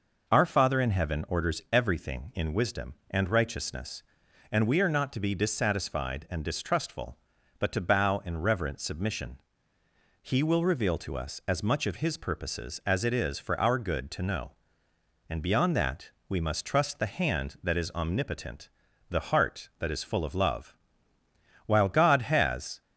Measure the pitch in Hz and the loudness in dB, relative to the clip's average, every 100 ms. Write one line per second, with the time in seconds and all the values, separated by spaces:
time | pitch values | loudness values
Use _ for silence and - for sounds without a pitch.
0 | _ _ _ 120 170 147 131 135 123 92 | _ _ _ 4 4 4 4 4 2 2
1 | 76 76 - 87 82 78 _ 120 110 82 | 2 0 0 0 0 -2 _ 2 2 -2
2 | - 64 71 - 80 82 120 76 64 - | -2 -8 -8 -4 -2 0 -2 -4 -12 -14
3 | _ 95 90 113 117 - - 64 65 - | _ -2 2 2 2 -4 -6 -8 -10 -14
4 | _ _ _ _ _ 107 110 156 190 147 | _ _ _ _ _ 2 4 4 2 0
5 | 139 110 101 95 107 - 113 101 - 78 | -2 -2 -2 0 0 2 0 0 -2 -4
6 | 65 67 - 85 78 - - 170 - - | -4 -6 -4 -4 -2 -6 -2 -2 -2 -10
7 | - - _ _ _ _ 104 110 92 98 | -10 -12 _ _ _ _ -2 -2 2 4
8 | 101 98 92 82 92 98 73 69 - 78 | 4 2 -2 -2 0 0 -2 -4 -8 -4
9 | 104 - 60 62 _ _ _ _ _ _ | -4 -4 -8 -12 _ _ _ _ _ _
10 | _ _ - 131 156 165 175 147 98 80 | _ _ -2 0 2 2 2 2 2 0
11 | - 67 67 - - 92 104 147 104 - | -2 -6 -6 -8 -4 -2 0 0 -2 -2
12 | 160 156 - 80 76 - 62 - - 95 | -4 -4 -6 -6 -6 -8 -8 -6 0 2
13 | 117 120 76 69 - 87 113 127 92 71 | 2 0 -2 -4 -4 0 2 0 0 -2
14 | 67 - 92 85 - _ _ _ _ _ | -4 -4 -2 -2 -6 _ _ _ _ _
15 | _ _ _ 80 87 107 180 135 67 - | _ _ _ -4 2 2 2 2 0 -4
16 | - _ _ 95 80 73 - 139 147 - | -16 _ _ 0 0 -2 0 0 0 -4
17 | 120 - 175 78 69 - 92 85 82 85 | -6 -2 0 0 -4 -4 -2 0 -2 -2
18 | 82 98 139 - 65 58 - _ _ _ | -2 -2 -2 -6 -8 -12 -18 _ _ _
19 | _ 82 - 156 78 - - _ 82 76 | _ -4 2 2 2 -2 -20 _ -4 -4
20 | - 101 78 90 92 58 - _ _ _ | -2 -2 -2 0 0 0 -10 _ _ _
21 | _ _ _ _ _ _ - 107 98 156 | _ _ _ _ _ _ 2 4 4 6
22 | 170 139 107 151 73 64 - - _ | 6 4 4 2 2 0 -8 -14 _